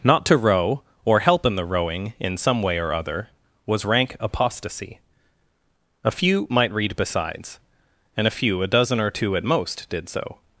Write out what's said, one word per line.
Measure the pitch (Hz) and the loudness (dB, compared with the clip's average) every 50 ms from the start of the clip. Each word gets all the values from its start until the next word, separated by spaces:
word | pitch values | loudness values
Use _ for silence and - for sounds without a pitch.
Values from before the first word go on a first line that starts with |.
| - | 6
Not | 127 151 170 175 | 4 4 4 4
to | - 175 | 2 2
row | 131 110 107 98 92 87 104 135 135 _ _ _ _ _ | 4 6 4 4 4 2 0 -2 -4 _ _ _ _ _
or | 113 110 107 | 4 4 6
help | - 170 180 170 - | 6 4 2 4 2
in | 127 101 | 0 0
the | 95 87 | 0 -2
rowing | 85 92 90 85 82 82 90 98 107 - _ | 0 0 0 0 0 -2 -4 -6 -8 -8 _
in | - 92 92 | -6 -4 -4
some | 90 - 131 123 117 101 | 0 0 0 2 2 2
way | 92 87 85 | 0 0 0
or | 85 80 78 | 0 -2 -2
other | 82 82 78 78 90 107 _ _ _ _ _ _ _ _ | -2 -2 -4 -6 -6 -8 _ _ _ _ _ _ _ _
was | - 107 104 - | -2 -2 -2 0
rank | 101 113 123 127 123 - - | 2 2 2 2 0 -4 -8
apostasy. | 113 104 - - 123 120 - - - 87 - - 98 90 - _ _ _ _ _ _ _ _ _ _ _ _ _ _ _ _ _ _ _ _ _ - | -6 -6 -2 0 -2 -2 -2 -6 -10 -10 -10 -10 -14 -14 -16 _ _ _ _ _ _ _ _ _ _ _ _ _ _ _ _ _ _ _ _ _ -2
A | 131 | -2
few | - - 180 180 196 196 208 - | -2 2 0 2 2 0 0 0
might' | 123 123 120 101 104 107 | 2 2 2 2 0 -2
read | 107 104 - | -2 -2 -2
besides, | - 98 - - 95 82 80 - - - - - _ _ _ _ _ _ _ _ _ _ _ _ | -2 -4 -2 -2 -4 -4 -4 -8 -10 -14 -16 -18 _ _ _ _ _ _ _ _ _ _ _ _
and | - 107 | -2 -2
a | 113 - | -2 -2
few | - 135 113 95 90 95 | 0 0 0 0 0 0
a | |
dozen | 95 117 120 123 117 127 113 | 2 2 2 2 2 0 0
or | 107 104 | 0 -2
two | - - 117 101 95 | -2 -2 -2 0 0
at | 87 82 | 0 0
most | 117 160 143 90 - - - - _ | 0 0 0 -2 -6 -10 -14 -10 _
did | 95 82 82 87 | -6 -6 -6 -6
so. | - - - - - _ _ _ _ _ | -8 -8 -8 -8 -14 _ _ _ _ _